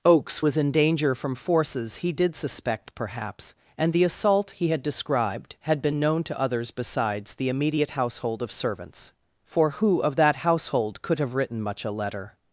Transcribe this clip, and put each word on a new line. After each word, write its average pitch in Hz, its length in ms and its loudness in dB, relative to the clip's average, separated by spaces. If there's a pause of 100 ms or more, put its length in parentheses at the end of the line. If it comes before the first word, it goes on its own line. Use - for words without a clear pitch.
Oakes - 400 4
was 147 160 2
in 143 140 2
danger 151 420 2
from 131 220 -4
forces 147 640 -2
he 170 160 -2
did 175 220 0
suspect, - 600 -6
perhaps, 110 580 -8 (240)
and 160 160 0
the 175 120 4
assault 202 460 2
he 170 180 -2
had 156 120 0
described 123 800 -4
had 156 200 0
been 147 180 0
known 156 240 2
to - 160 -6
others 120 320 -2
besides 107 640 -4
the 131 140 -2
immediate 147 420 0
household 117 500 -2
of 117 100 -4
servants. - 640 -6 (320)
For 156 260 2
who, 196 300 2
of 143 140 2
that 151 220 6
household, 143 640 0
could 160 180 0
have 127 160 -2
written 120 260 -2
much 104 220 -6
a 110 80 -2
letter? 101 460 -6 (160)